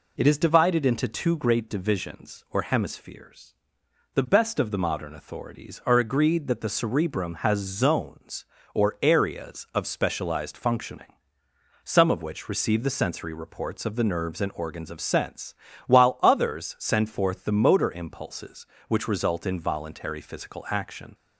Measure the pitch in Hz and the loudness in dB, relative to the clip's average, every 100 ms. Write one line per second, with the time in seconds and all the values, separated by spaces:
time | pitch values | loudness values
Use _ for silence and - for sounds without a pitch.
0 | _ - 139 151 165 165 175 165 139 120 | _ 2 2 4 4 6 6 4 2 2
1 | 123 - 165 165 123 117 110 101 95 101 | -2 0 0 2 2 2 0 -2 0 0
2 | - - - - _ 98 - 123 101 - | -2 -12 -16 -20 _ -4 0 -2 -2 -6
3 | - - - - - _ _ _ _ _ | -16 -18 -20 -20 -20 _ _ _ _ _
4 | _ - 131 202 220 - 110 101 87 78 | _ -4 4 2 4 -2 0 0 0 -2
5 | 76 76 - 82 78 - - - - 123 | -6 -14 -10 -10 -10 -14 -14 -8 2 2
6 | 113 131 151 170 139 117 107 - 113 131 | 2 2 2 2 -2 -4 -2 -4 -2 0
7 | 170 - 87 85 113 101 98 95 131 151 | 0 -2 -4 -2 0 0 -4 0 2 2
8 | 73 - - - - _ _ - 104 - | -4 -16 -16 -16 -16 _ _ 0 0 2
9 | 143 160 95 80 - - - 107 95 - | 2 4 2 -4 -12 -14 -4 -4 -4 -2
10 | 92 - 90 78 76 - 117 117 - - | -2 -2 -4 -4 -6 -2 -2 -2 -6 -14
11 | - _ _ _ _ _ _ _ - - | -18 _ _ _ _ _ _ _ 0 4
12 | 165 92 78 80 - 101 - 110 131 - | 4 2 -2 -8 -6 -4 0 0 0 0
13 | 95 - 82 80 80 - 78 - 113 110 | -2 -2 -8 -8 -10 -6 -6 -4 -6 0
14 | 110 87 82 82 98 - 82 82 80 82 | 0 0 -2 -4 -4 -4 -6 -6 -10 -8
15 | - 170 82 - - _ - - - 123 | -2 0 0 -8 -18 _ -20 -18 6 8
16 | 123 - 202 254 101 76 - - - 110 | 8 6 4 4 0 -4 -10 -10 0 0
17 | 107 - 95 92 - 104 127 185 120 85 | 0 0 -2 0 -2 2 4 4 2 -4
18 | 85 - - - - - - - _ 110 | -10 -10 -12 -12 -14 -18 -20 -20 _ -2
19 | - 98 95 85 101 92 80 76 76 - | 0 0 0 0 -2 -2 -2 -2 -6 -8
20 | 80 78 - 78 - - - 104 95 - | -8 -8 -10 -14 -12 -12 -4 -4 -4 -14
21 | 92 95 _ | -16 -20 _